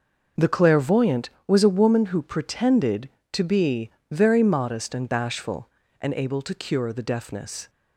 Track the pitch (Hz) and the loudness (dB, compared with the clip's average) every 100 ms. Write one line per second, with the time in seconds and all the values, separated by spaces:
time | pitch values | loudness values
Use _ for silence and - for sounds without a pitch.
0 | _ _ _ - 160 - 175 156 135 214 | _ _ _ -2 0 4 4 4 2 2
1 | 226 123 - _ - 196 202 185 220 226 | 2 -2 -6 _ 0 4 4 4 4 4
2 | 202 180 151 160 - - 247 254 135 104 | 2 -2 -4 -8 -8 -2 2 2 2 -2
3 | 120 _ _ - 170 202 165 120 110 _ | -8 _ _ -6 0 0 0 -2 -6 _
4 | _ 151 214 233 220 151 120 113 - 127 | _ 0 4 4 4 2 -2 -6 -6 -6
5 | 123 120 120 - - 82 - _ _ _ | -2 -2 -2 -6 -8 -8 -10 _ _ _
6 | 143 143 135 139 135 190 - 135 117 113 | -6 -4 -4 -6 -6 -10 -4 -2 -2 -6
7 | 113 117 - 101 - - - _ _ | -4 -6 -6 -12 -10 -14 -16 _ _